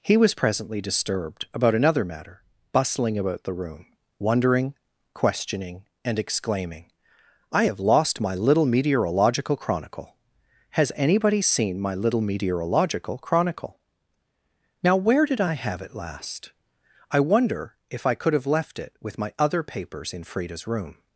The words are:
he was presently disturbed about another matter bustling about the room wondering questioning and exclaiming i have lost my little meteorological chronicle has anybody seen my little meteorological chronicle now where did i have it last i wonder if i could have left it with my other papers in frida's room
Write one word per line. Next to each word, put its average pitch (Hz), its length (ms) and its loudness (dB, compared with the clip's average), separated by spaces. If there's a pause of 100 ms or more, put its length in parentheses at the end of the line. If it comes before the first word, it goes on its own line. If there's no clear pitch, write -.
he 208 140 6
was 226 160 6
presently 107 480 -2
disturbed 95 720 -4
about 117 220 4
another 135 300 4
matter 82 360 -12 (300)
bustling 120 460 0
about 95 260 -2
the 95 80 -4
room 87 340 -8 (320)
wondering 127 560 2 (400)
questioning 95 680 -2 (220)
and 113 120 0
exclaiming 95 720 -4 (640)
i 214 140 2
have 107 160 -2
lost 117 400 4
my 95 160 -2
little 143 300 4
meteorological 120 920 2
chronicle - 580 -6 (580)
has 147 240 2
anybody 202 460 2
seen 98 380 0
my 98 160 -2
little 113 260 0
meteorological 98 960 -2
chronicle - 600 -2 (1040)
now 185 120 4
where 240 300 4
did 262 140 -2
i 170 140 0
have 95 280 -6
it - 140 -14
last - 560 -12 (580)
i 143 80 2
wonder 147 580 0 (120)
if - 160 -12
i 127 80 2
could 151 220 0
have 135 120 -2
left 156 320 -2
it 80 220 -10
with - 160 -10
my 107 220 -4
other 151 240 2
papers 82 500 -8
in 87 120 -10
frida's 87 420 -8
room 101 320 -6 (160)